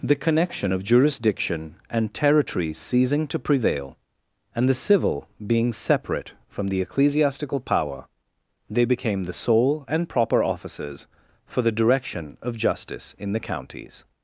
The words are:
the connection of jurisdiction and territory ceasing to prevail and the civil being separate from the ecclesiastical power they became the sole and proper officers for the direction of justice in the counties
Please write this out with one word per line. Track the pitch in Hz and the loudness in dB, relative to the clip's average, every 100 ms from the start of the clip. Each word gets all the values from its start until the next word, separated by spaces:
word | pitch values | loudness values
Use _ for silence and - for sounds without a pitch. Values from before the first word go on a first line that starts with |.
the | 127 | 2
connection | 143 165 156 175 - 98 | 2 2 2 0 -2 -2
of | 95 | -2
jurisdiction | 98 120 147 - 113 95 - 82 80 - _ | 4 4 6 2 0 0 -4 -4 -6 -14 _
and | 117 110 | -2 -2
territory | - 147 151 143 98 82 | 0 2 4 2 -2 -2
ceasing | 78 - 123 127 147 151 | -2 0 2 2 0 -2
to | 156 | -4
prevail | - 139 107 71 67 - _ _ _ _ _ - | 0 2 2 0 -6 -14 _ _ _ _ _ 0
and | 127 | 2
the | |
civil | 127 - 202 104 71 - _ 104 | 2 2 2 2 -2 -6 _ 0
being | 117 120 | 0 2
separate | 110 - 139 - 78 - - _ | -2 0 0 0 -6 -6 -20 _
from | - 98 | -6 -2
the | 95 | -2
ecclesiastical | 90 - 143 147 147 131 139 139 | -2 0 0 2 -2 -2 -6 -6
power | 127 92 76 67 - _ _ _ _ _ _ | -2 -2 -2 -8 -14 _ _ _ _ _ _
they | 110 120 | 0 2
became | 123 117 98 | 2 0 -2
the | 90 | -4
sole | - - 113 127 151 135 | -4 2 2 2 -2 -4
and | 160 170 | -4 0
proper | 131 113 120 | 0 2 2
officers | 92 92 92 - 73 71 - _ _ _ _ | 2 -2 -6 -6 -6 -8 -14 _ _ _ _
for | - | 0
the | 113 | 0
direction | 107 113 131 - 90 76 - | 2 4 2 0 -8 -8 -8
of | 123 117 | -8 -2
justice | 107 85 - - - - | -2 -2 -8 -8 -10 -8
in | 101 | -4
the | 107 | -4
counties | - 78 65 64 55 - - _ | -4 -8 -8 -14 -14 -16 -18 _